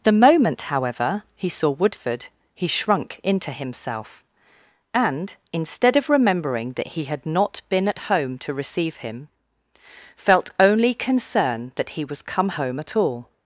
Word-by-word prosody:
The 215 - +6
moment, 255 +5 +6
however, 135 - -2
he 185 - -4
saw 160 -3 +2
Woodford, 135 - -2 0.3
he 175 -2 -3
shrunk 210 +2 +1
into 190 -5 0
himself; 125 -5 -7 0.7
and, 170 +9 0 0.2
instead 170 - +2
of 285 +2 +2
remembering 170 - +2
that - - -5
he 160 -2 -6
had 150 0 -7
not 190 +6 0
been 190 +1 +1
at 205 - -2
home 135 -10 +1
to 145 - -5
receive 160 +4 -3
him, 120 +5 -11 0.9
felt 190 -2 +4
only 215 +5 +6
concern 175 - 0
that - - -3
he 155 - -6
was 145 0 -6
come 190 +1 -1
home 135 -6 -4
at 150 - -8
all. 120 - -1
165 Hz, 150 wpm, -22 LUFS, 135-205 Hz, 0.9 s, The